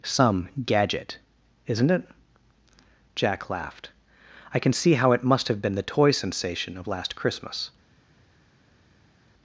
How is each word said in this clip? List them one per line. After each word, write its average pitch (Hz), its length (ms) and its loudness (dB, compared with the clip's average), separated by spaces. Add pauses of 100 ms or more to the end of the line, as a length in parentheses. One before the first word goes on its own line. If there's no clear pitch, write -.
Some 101 440 2 (180)
gadget, 104 540 0 (480)
isn't 123 240 2
it?" - 180 0 (1040)
Jack 101 360 -2
laughed. 82 400 -10 (600)
"I - 60 0
can 127 160 2
see 165 220 4
how 127 160 4
it 120 120 2
must 127 240 2
have 107 140 -2
been 101 140 -2
the 98 80 -2
toy 147 300 2
sensation 90 680 -6
of 90 100 -10
last 92 300 -6
Christmas. - 540 -6 (1700)